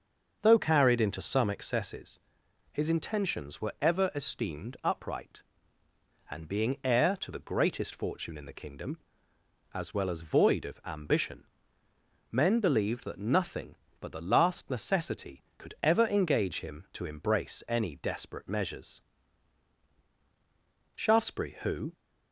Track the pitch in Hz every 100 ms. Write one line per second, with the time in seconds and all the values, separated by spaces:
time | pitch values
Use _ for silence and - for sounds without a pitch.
0 | _ _ _ _ 214 226 - 156 131 120
1 | 107 98 - 135 107 101 - 117 - -
2 | - - _ _ _ _ _ - 151 165
3 | - 208 196 - 71 - - - 156 160
4 | 190 147 - - 101 76 104 131 131 -
5 | - 65 - - _ _ _ _ _ _
6 | _ _ - 78 80 104 110 135 131 120
7 | 160 196 - 73 - 98 165 - 107 -
8 | 98 - - 78 69 67 76 69 92 165
9 | _ _ _ _ _ _ _ 95 90 104
10 | 95 85 80 139 202 98 73 - 92 78
11 | 76 160 - 62 - _ _ _ _ _
12 | _ _ _ 117 165 226 196 123 101 120
13 | 101 85 104 165 180 - 65 - _ _
14 | 82 82 85 123 175 - - - - 180
15 | - 117 - - _ _ - - 151 180
16 | 226 202 175 131 95 - 80 76 - -
17 | 82 76 107 107 73 - - 117 98 71
18 | 101 - - 80 - 104 95 71 - -
19 | _ _ _ _ _ _ _ _ _ _
20 | _ _ _ _ _ _ _ _ _ -
21 | - 226 - - 76 - 101 76 131 -
22 | _ _ _